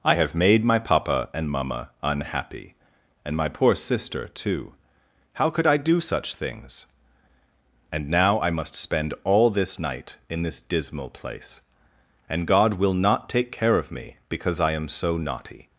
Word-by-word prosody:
I - - +5
have - - +1
made 100 +7 +5
my 115 -1 +4
papa 115 - +1
and 80 -2 -3
mamma 70 -2 -4
unhappy, 75 0 -4 0.5
and 75 +1 -4
my 80 -2 0
poor - - +4
sister, - - -1
too! - - -5 0.6
How 155 - +2
could 165 +1 -1
I 145 -1 +7
do 165 +4 +3
such 170 - -1
things? - - -4 1.1
And 75 -1 -4
now 95 +6 +4
I 85 - +1
must 80 -2 -4
spend 75 0 0
all 105 +5 +6
this 95 -2 0
night 65 -7 -6
in 85 0 -4
this 85 -1 -4
dismal - - -4
place; - - -10 0.7
and 85 +1 -2
God 105 -1 +5
will 95 0 +2
not 95 +3 +2
take 125 0 0
care 115 -1 +3
of - - -5
me - - -11
because - - -2
I 80 - +3
am 80 -1 -4
so 85 +3 0
naughty." 70 -6 -8
85 Hz, 165 wpm, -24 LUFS, 80-110 Hz, 1.1 s, I